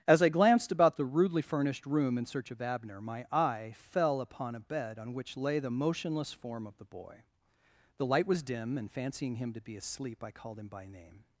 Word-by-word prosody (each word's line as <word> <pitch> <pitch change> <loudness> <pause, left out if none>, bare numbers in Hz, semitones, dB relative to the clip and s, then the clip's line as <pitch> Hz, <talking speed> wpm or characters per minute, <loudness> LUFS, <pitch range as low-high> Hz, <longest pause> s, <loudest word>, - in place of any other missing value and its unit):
As 160 +2 +10
I 170 - +8
glanced 225 +7 +6
about 170 -3 +6
the 145 - 0
rudely 165 +5 +3
furnished 140 -3 -2
room 140 -3 +2
in 120 - -3
search 130 -1 -6
of 125 -1 -12
Abner, 115 -5 -5
my 115 +2 -8
eye 115 -9 +1
fell 155 - +1
upon 120 0 -7
a - - -11
bed 110 -2 -6
on 115 +2 -10
which 130 +1 -8
lay 145 +3 0
the 135 -3 -5
motionless 155 +3 -2
form 115 -2 -9
of 105 -1 -16
the 110 - -19
boy. - - -16 0.7
The 140 - -1
light 135 +6 +3
was 185 -3 +1
dim, 125 -1 -4
and 105 -6 -8
fancying 135 -1 -5
him 120 0 -6
to 115 - -12
be 110 0 -13
asleep, 115 +4 -7
I 110 - -9
called 110 +1 -13
him 105 -1 -13
by 100 -2 -14
name. 95 +2 -21
130 Hz, 220 wpm, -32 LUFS, 115-150 Hz, 0.7 s, As